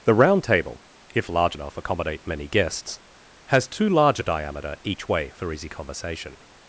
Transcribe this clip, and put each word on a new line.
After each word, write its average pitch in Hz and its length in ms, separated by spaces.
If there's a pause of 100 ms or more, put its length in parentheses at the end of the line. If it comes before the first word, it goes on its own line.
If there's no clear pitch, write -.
The 113 120
round 170 280
table, 76 380 (320)
if 113 160
large 85 260
enough 73 240
accommodate 80 480
many 76 220
guests, - 540 (460)
has 131 200
too - 220
large 151 320
a - 20
diameter 73 600
each - 260
way 80 260
for 85 200
easy 78 160
conversation. 76 680 (320)